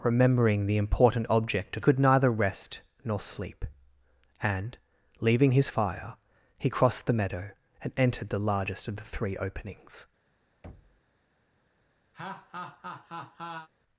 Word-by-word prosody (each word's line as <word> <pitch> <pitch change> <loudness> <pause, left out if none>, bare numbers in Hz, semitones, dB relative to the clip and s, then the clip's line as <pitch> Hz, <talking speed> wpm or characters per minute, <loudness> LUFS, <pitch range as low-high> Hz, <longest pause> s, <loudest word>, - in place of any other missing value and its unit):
Remembering 120 -4 +3
the 105 +1 0
important 115 +2 +2
object 110 -3 0
of - - -8
could 145 -2 +4
neither 135 -1 +5
rest 100 -4 -2 0.2
nor - - -4
sleep; - - -6 0.8
and, 105 +3 -3 0.4
leaving 120 +4 +4
his 135 +2 +4
fire, 105 -8 -3 0.4
he - - 0
crossed - - +1
the 125 - +2
meadow, 100 -1 -4 0.3
and - - -7
entered 125 -5 0
the 100 - -3
largest 100 -1 -2
of 105 -3 -7
the 110 - -14
three 105 -3 -6
openings. 95 +1 -11
110 Hz, 110 wpm, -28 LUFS, 100-125 Hz, 0.8 s, neither